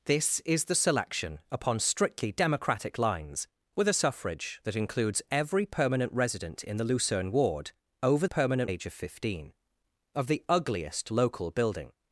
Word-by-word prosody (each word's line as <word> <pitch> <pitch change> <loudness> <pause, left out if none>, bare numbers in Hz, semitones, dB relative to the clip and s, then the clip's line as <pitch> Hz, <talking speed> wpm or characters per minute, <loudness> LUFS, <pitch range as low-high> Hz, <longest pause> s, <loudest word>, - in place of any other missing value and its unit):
This 150 +1 +4
is 160 -1 +3
the 180 - 0
selection, 80 - +2
upon 120 -2 -1
strictly 120 - +2
democratic 145 - 0
lines, 80 - -1 0.3
with 205 - +2
a 205 - +5
suffrage - - -1
that 110 - -4
includes 110 -1 0
every 150 +9 +1
permanent 130 -8 +1
resident 110 -10 -2
in 105 - -6
the 115 - -1
Lucerne 115 -6 +1
ward - - +1 0.3
over 140 +7 +4
permanent 130 - +1
age 90 -5 -5
of - - -8
fifteen, 90 -10 -7 0.6
of 140 -3 -2
the 155 - 0
ugliest 100 - 0
local 115 -7 +1
building. 115 -5 -2
125 Hz, 150 wpm, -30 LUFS, 105-145 Hz, 0.6 s, a